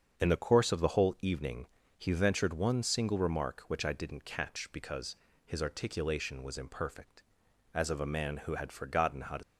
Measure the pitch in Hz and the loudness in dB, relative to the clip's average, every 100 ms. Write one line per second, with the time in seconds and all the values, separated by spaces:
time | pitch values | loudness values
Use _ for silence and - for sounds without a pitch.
0 | _ _ 87 82 - 120 117 87 85 - | _ _ 4 4 6 6 6 2 4 6
1 | 95 - 95 80 71 60 - _ _ _ | 4 2 -2 0 -2 -6 -12 _ _ _
2 | - 85 101 95 92 80 104 127 117 - | 0 4 4 4 0 0 0 0 0 0
3 | 110 101 87 80 67 - - 80 76 76 | 0 2 2 2 -2 -6 -6 -2 -2 -4
4 | 80 71 - - 71 - - 73 - 69 | -6 -8 -8 -6 -4 -6 -10 -10 -8 -8
5 | - - _ _ _ 82 73 - 117 - | -8 -12 _ _ _ -4 -4 -4 -6 -2
6 | 78 76 - 67 67 65 65 - 78 - | -2 -2 -4 -6 -8 -8 -10 -6 -6 -6
7 | - - _ _ _ _ _ 82 80 76 | -20 -20 _ _ _ _ _ -2 0 0
8 | 71 76 73 71 - 71 71 - 69 82 | 0 0 -2 -4 -4 -6 -6 -8 -2 2
9 | 80 69 65 73 - | 2 0 -8 -8 -10